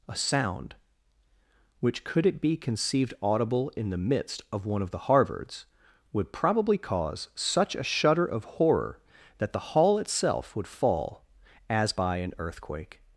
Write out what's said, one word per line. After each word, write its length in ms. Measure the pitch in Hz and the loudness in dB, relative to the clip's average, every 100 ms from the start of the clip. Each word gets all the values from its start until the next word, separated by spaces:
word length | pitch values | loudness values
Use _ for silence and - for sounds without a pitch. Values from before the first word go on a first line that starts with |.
| - | -8
a 80 | |
sound 600 | - - 139 110 90 - - _ _ _ _ _ _ _ _ _ _ | -6 0 0 0 -4 -10 -16 _ _ _ _ _ _ _ _ _ _
which, 240 | 123 - | -2 -2
could 240 | - 165 175 | -2 2 2
it 120 | 151 | 2
be 160 | 151 | 0
conceived 560 | 160 - 110 - 135 127 - | 0 -2 -2 0 0 0 0
audible 480 | 101 107 113 123 135 | 0 2 2 0 -2
in 140 | - 107 | -4 -2
the 80 | 90 | 0
midst 460 | 95 131 - - - | 0 0 -2 -12 -8
of 140 | 107 104 | -6 -2
one 160 | 104 | -2
of 80 | 95 | -2
the 160 | 82 - | -6 4
Harvards, 580 | 135 117 - - - - _ _ _ _ | 4 4 -2 -10 -14 -18 _ _ _ _
would 180 | 107 90 | -2 -2
probably 460 | - 160 220 214 196 | 0 2 2 2 0
cause 520 | - 92 78 87 - | 0 -2 -2 -4 -12
such 400 | - - - 202 | -6 0 2 0
a 80 | - | -2
shudder 440 | 135 - 151 160 | -4 2 4 4
of 180 | 175 110 | 2 -2
horror 580 | - - 160 101 55 - _ - - _ | -6 2 4 4 0 -10 _ -20 -20 _
that 160 | 107 | -4
the 180 | 104 - | -4 0
hall 260 | 156 180 208 | 4 4 4
itself 600 | - - 165 64 - - | -2 -2 0 -2 -4 -8
would 100 | - | -8
fall 560 | - - 82 60 - _ _ - - - | 0 2 2 -2 -10 _ _ -20 -20 -2
as 240 | 110 107 | 0 0
by 240 | - 92 90 | 0 -2 -2
an 180 | 90 - | -4 -6
earthquake. 600 | 82 - - 78 78 - _ | -8 -8 -10 -10 -10 -18 _